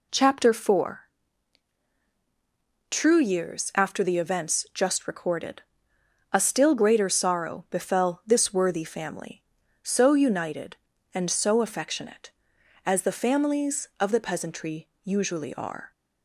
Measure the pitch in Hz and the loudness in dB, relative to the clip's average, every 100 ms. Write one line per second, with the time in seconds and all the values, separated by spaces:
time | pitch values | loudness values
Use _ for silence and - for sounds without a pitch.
0 | _ - 269 269 240 226 - 185 - - | _ 2 2 4 2 2 2 0 0 -10
1 | _ _ _ _ _ _ _ _ _ _ | _ _ _ _ _ _ _ _ _ _
2 | _ _ _ _ _ _ _ _ _ - | _ _ _ _ _ _ _ _ _ 0
3 | 302 339 226 180 165 - - - 190 - | 4 4 2 -2 -4 -8 -4 0 0 0
4 | 180 175 170 185 156 - - - 185 - | 0 0 -2 -4 -2 -4 -4 -4 -2 -2
5 | - - 180 165 - - _ _ _ _ | -6 -6 -4 -4 -6 -14 _ _ _ _
6 | _ _ _ 196 - - 294 254 208 226 | _ _ _ 2 2 4 4 6 4 4
7 | 190 - 185 175 160 - - 180 - 185 | 2 0 0 -2 -4 -10 -8 -8 -2 0
8 | 180 175 - 240 - 185 185 165 160 - | 0 -2 2 2 4 2 0 -2 -8 -10
9 | 156 - - - _ _ _ _ - - | -12 -12 -16 -20 _ _ _ _ -4 4
10 | 254 294 277 185 165 147 - - _ _ | 4 6 4 2 -2 -8 -12 -18 _ _
11 | _ 185 175 - 208 226 220 - 156 - | _ -4 -2 0 2 2 0 -6 -8 -10
12 | 143 - - _ _ _ _ _ - 190 | -10 -18 -20 _ _ _ _ _ -2 0
13 | 202 - 233 285 294 294 285 277 - _ | 0 -2 0 0 0 0 -2 -4 -8 _
14 | 202 226 214 180 165 - 160 156 - _ | 0 0 -2 -6 -6 -8 -10 -10 -14 _
15 | - 202 185 170 139 - 110 - - _ | -4 -2 -2 -4 -6 -8 -10 -10 -16 _
16 | _ _ | _ _